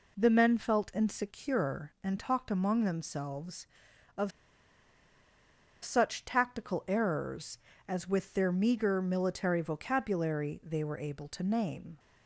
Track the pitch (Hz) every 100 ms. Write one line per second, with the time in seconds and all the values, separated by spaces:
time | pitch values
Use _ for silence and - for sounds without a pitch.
0 | _ - 233 226 233 233 - 214 202 -
1 | 214 - 202 - - 254 139 139 147 _
2 | 190 196 - 254 - 190 196 226 208 165
3 | - 147 143 139 175 - - - - -
4 | _ - 202 - _ _ _ _ _ _
5 | _ _ _ _ _ _ _ _ - 247
6 | 220 - - 254 247 240 - 185 - 202
7 | 214 147 135 135 - - - - - 185
8 | 180 190 - - 190 180 220 240 214 190
9 | 185 185 185 - 185 170 160 156 - 262
10 | 208 180 160 151 147 156 160 156 151 151
11 | 147 143 147 - 185 226 190 113 160 160
12 | _ _